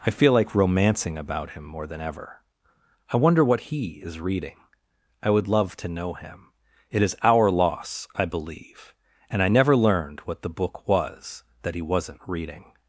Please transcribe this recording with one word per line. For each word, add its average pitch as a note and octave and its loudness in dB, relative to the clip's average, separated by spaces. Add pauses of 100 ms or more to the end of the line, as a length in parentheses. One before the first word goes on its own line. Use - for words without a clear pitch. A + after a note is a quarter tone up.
I - 2
feel C#3 4
like A2+ 2
romancing F#2+ 2
about D2+ -8
him D2+ -16
more D#2 -10
than D#2 -12
ever. D#2 -10 (720)
I A#2+ 0
wonder D#3+ 4
what B2 2
he F#2 -8
is E2 -10
reading? E2+ -4 (680)
I A2 0
would G#2 2
love G2+ 0
to - -10
know E2+ -6
him. - -18 (380)
It G#2 0
is G2 0
our A2+ 6
loss, - 0
I G2+ 0
believe. E2 -10 (360)
And G2 -2
I F#2 2
never C3 4
learned F2 2
what - -8
the - -6
book - -6
was - -2 (200)
that E2 -6
he E2+ -6
wasn't E2 -4
reading. E2 -10 (160)